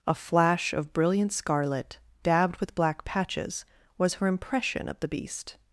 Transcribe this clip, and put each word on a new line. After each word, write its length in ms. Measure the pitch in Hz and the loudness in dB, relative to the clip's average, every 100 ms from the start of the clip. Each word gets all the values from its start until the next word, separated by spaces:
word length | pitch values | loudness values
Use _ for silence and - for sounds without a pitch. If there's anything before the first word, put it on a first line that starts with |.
| - | 0
A 80 | |
flash 580 | 156 - 170 170 175 - | -2 2 4 4 4 0
of 200 | - 151 | -4 -2
brilliant 380 | 160 165 196 202 | 2 2 2 0
scarlet, 680 | - - 147 143 135 - - - _ | -2 -2 0 0 -2 -6 -16 -20 _
dabbed 360 | 175 165 180 - | 2 4 2 0
with 140 | 196 | -6
black 320 | - 160 156 | 0 0 0
patches, 600 | - 196 185 - - - - _ _ - | -4 -4 -2 -4 -6 -10 -14 _ _ 0
was 160 | 180 | 0
her 100 | - | 2
impression 640 | 196 185 - 262 - - - | 0 0 -2 -2 -2 -6 -8
of 100 | - | -6
the 80 | |
beast. 520 | 151 156 - - - - _ | -6 -6 -8 -12 -14 -18 _